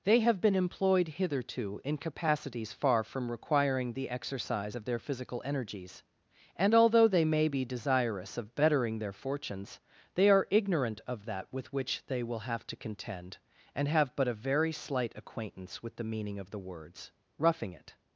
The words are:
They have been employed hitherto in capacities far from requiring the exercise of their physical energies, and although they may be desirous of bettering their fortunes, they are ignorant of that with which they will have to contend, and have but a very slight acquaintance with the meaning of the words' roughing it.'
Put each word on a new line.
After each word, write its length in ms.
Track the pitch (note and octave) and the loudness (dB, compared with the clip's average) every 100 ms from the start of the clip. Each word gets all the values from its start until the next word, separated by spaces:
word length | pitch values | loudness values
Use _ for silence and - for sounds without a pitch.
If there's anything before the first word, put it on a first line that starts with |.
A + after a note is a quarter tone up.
They 180 | F#3+ A#3 | 4 4
have 200 | A3+ G3+ | 4 4
been 140 | G#3 | 2
employed 640 | G3 F3+ - F#3+ F#3 E3 D3+ | 4 0 0 2 4 2 -2
hitherto 600 | F3+ C#3 - - G#2 G#2 | -2 0 -4 -4 -4 -4
in 140 | C#3 D3+ | -4 -4
capacities 760 | E3+ - E3 D3+ C3+ A#2+ A2 | -4 -2 0 0 -2 -8 -8
far 300 | - C#3+ A#2 | 0 2 2
from 260 | A2 C3+ A#2+ | 0 -4 -4
requiring 640 | A#2 - D3 C#3+ C3 B2 | -6 0 2 4 0 -2
the 160 | A#2 C3 | -4 -4
exercise 680 | B2 - C3 - A2+ G#2 | -6 -6 -8 -2 -2 -2
of 120 | A#2 | -4
their 140 | A2 A#2 | -2 -4
physical 420 | - B2 B2 B2 | -2 -6 -4 -6
energies, 600 | C3+ C#3+ A2+ G2+ F2+ - _ _ _ _ _ | -4 -4 -4 -8 -10 -16 _ _ _ _ _
and 180 | - G3+ | 0 4
although 360 | A3+ A3+ A3+ A3+ | 6 6 6 6
they 160 | F#3 | 6
may 240 | D#3+ D#3 D#3 | 4 4 2
be 180 | C#3 | 0
desirous 720 | B2+ B2+ C#3 C3 A#2+ G2 G2 - | -2 -2 2 2 2 -2 -6 -8
of 180 | G#2 | -6
bettering 440 | - D#3 D3 A#2 A2 | 2 4 4 2 -2
their 140 | G#2 | -4
fortunes, 680 | G2 C3+ C#3+ - G2 G2+ - _ _ _ | -4 -6 -6 -6 -8 -8 -14 _ _ _
they 160 | - G3+ | 2 6
are 180 | G3 - | 6 4
ignorant 500 | G#3 G3+ E3+ A#2+ G#2+ - | 2 2 0 0 -2 -6
of 180 | A#2+ | -6
that 260 | G#2 G2 - | -4 -6 -4
with 220 | C3 - | -8 -4
which 320 | C#3 B2+ - _ | -6 -4 -8 _
they 160 | B2+ | -4
will 180 | A#2 A#2 | -2 -4
have 260 | A2 A#2 - | -4 -6 -6
to 100 | - | -8
contend, 640 | A2 G#2 - F#2 F2+ - _ _ _ | -8 -8 -8 -8 -10 -16 _ _ _
and 140 | - C#3+ | -4 2
have 260 | D#3+ C#3 | 2 2
but 140 | - B2 | 0 0
a 60 | |
very 380 | G#2+ B2+ C#3+ D#3+ | 0 -2 0 0
slight 440 | D#3 - C3 B2 - | -4 -4 -2 -2 -6
acquaintance 640 | - - A2 - F#2 - | -12 -8 -8 -8 -12 -10
with 160 | A#2 - | -10 -6
the 140 | A2 | -6
meaning 280 | A2 G#2 G2+ | -4 -4 -6
of 120 | G2 | -8
the 80 | G#2 | -10
words' 520 | F#2 E2+ D#2 - - _ _ - | -10 -10 -12 -16 -20 _ _ 0
roughing 340 | D#3+ D#3+ G2 | 0 2 -8
it.' 220 | D#2+ - _ _ | -10 -18 _ _